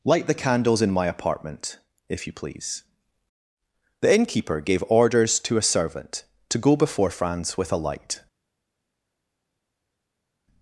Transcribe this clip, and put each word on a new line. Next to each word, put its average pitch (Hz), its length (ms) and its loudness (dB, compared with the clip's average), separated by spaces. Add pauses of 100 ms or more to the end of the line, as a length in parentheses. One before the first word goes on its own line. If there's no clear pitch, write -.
Light 147 220 4
the - 160 0
candles 120 400 2
in 107 80 4
my 92 160 0
apartment, - 720 -6 (320)
if 85 160 -6
you - 80 -10
please." - 480 -12 (1160)
The - 120 4
innkeeper 156 480 0
gave 90 280 0
orders 113 540 4
to - 160 -2
a 107 120 0
servant - 540 -4 (260)
to - 80 -2
go 139 180 4
before 143 360 0
Franz 87 480 -6
with 90 120 -4
a 92 80 0
light. 73 440 -8 (2500)